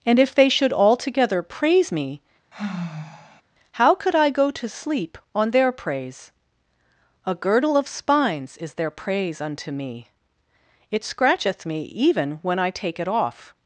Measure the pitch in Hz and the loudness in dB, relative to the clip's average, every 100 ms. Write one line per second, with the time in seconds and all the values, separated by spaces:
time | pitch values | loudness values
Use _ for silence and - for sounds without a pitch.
0 | - 240 262 - 269 - 269 - 202 240 | 4 4 4 4 4 4 0 4 4 4
1 | - 254 240 180 170 - 302 359 349 160 | 0 -2 0 0 -4 -4 2 2 2 -2
2 | 135 143 _ _ _ - 202 180 170 156 | -6 -10 _ _ _ -10 -8 -6 -8 -10
3 | 156 156 - _ _ _ _ - 247 370 | -14 -18 -20 _ _ _ _ 2 2 4
4 | 381 330 294 269 277 277 226 - 294 294 | 2 2 2 2 0 -2 -10 -8 -4 -4
5 | 165 - _ 208 220 254 262 254 - 135 | -4 -10 _ -2 2 2 2 -2 -6 -6
6 | 131 127 - _ _ _ _ _ _ _ | -8 -14 -20 _ _ _ _ _ _ _
7 | _ _ - 180 185 220 302 285 277 - | _ _ -6 -4 2 2 4 0 0 -8
8 | - 285 262 151 131 - 160 - 160 - | 0 2 2 -2 -8 -12 -12 -6 -6 -6
9 | - 196 185 151 151 143 - 139 135 117 | -6 -4 -4 -6 -8 -8 -8 -8 -8 -12
10 | 117 _ _ _ _ _ _ _ _ 214 | -18 _ _ _ _ _ _ _ _ -6
11 | - - 262 349 202 180 165 156 143 190 | -6 0 2 2 -2 -4 -6 -6 -6 0
12 | 294 247 143 156 180 180 180 - 180 165 | 2 2 -2 -4 -4 -2 -2 -4 -8 -6
13 | 175 226 131 - - _ | -4 -2 -2 -6 -20 _